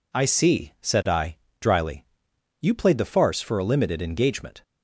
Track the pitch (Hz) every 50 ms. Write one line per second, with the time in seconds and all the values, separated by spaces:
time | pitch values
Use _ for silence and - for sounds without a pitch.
0 | _ _ - 127 139 - - - 160 175 151 95 73 - _ _ - - - 107
1 | - 95 87 82 78 80 80 _ _ _ _ _ - 113 95 87 80 80 69 71
2 | _ _ _ _ _ _ _ _ _ _ _ _ - 180 233 - - 196 160 110
3 | 104 - - 196 160 101 - - - - 117 98 92 104 131 147 117 80 85 80
4 | 90 82 82 85 123 139 - - - 131 _ - _ _ _ _